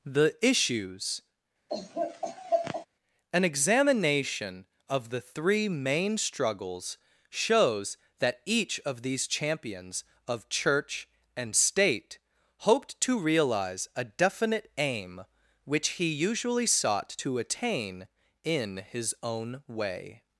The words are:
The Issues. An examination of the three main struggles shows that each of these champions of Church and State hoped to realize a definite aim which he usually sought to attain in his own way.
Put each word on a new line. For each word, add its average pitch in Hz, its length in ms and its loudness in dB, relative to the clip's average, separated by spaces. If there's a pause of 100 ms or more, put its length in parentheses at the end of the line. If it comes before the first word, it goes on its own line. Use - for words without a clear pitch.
The 147 360 4
Issues. 107 800 0 (2000)
An 180 100 4
examination 147 1200 2 (220)
of 127 220 -2
the 123 100 -4
three 202 480 0
main 170 500 0
struggles 98 800 -4 (320)
shows 131 680 2 (220)
that 123 260 0
each 220 400 0
of 123 160 -6
these 131 260 -4
champions 104 760 -6 (200)
of 120 220 -6
Church - 640 -2 (260)
and 117 180 -6
State - 680 2 (400)
hoped - 420 2
to 254 180 2
realize 123 760 2
a 127 80 -4
definite 208 720 0
aim 98 480 -4 (400)
which 151 340 -2
he 165 140 2
usually 226 540 0
sought - 500 0
to 127 220 -2
attain 107 680 -4 (360)
in 104 440 -2
his 117 360 -4
own 117 440 -6
way. 101 540 -6 (180)